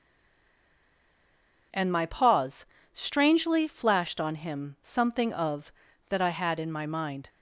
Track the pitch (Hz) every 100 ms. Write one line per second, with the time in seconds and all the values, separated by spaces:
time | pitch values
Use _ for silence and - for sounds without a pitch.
0 | _ _ _ _ _ _ _ _ _ _
1 | _ _ _ _ _ _ _ 196 185 175
2 | 165 - 247 180 135 - - _ _ -
3 | - 285 294 320 330 320 311 - 233 190
4 | 170 - 156 156 165 143 143 139 - -
5 | 240 233 233 - 160 147 - _ _ _
6 | _ 196 180 165 175 160 160 156 151 160
7 | 156 139 - _